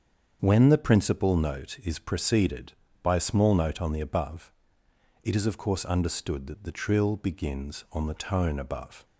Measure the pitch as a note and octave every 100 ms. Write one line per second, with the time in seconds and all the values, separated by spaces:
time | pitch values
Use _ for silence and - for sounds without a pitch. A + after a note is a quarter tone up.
0 | _ _ _ _ F#2+ G#2+ C3 D3+ - G#2+
1 | - G2+ G2 F2+ D#2 C2+ C2 - F2 D#2+
2 | - F#2+ - A2+ F2+ B1 - _ _ _
3 | F2 F2+ - G2+ G#2+ F#2+ D#2+ - E2 D#2
4 | D2+ F2+ C#2+ E2 - _ _ _ _ _
5 | _ _ G#2+ G2+ G#2+ F#2+ G#2+ F#2+ - F2+
6 | E2+ - - D2 C2+ D2+ G#2 - - G#2
7 | G#2 G#2+ G2 D#2+ D#2 C#2 C#2 - - D#2+
8 | D#2 D2+ - F#2 F2 C#2+ C2+ C2 - -
9 | _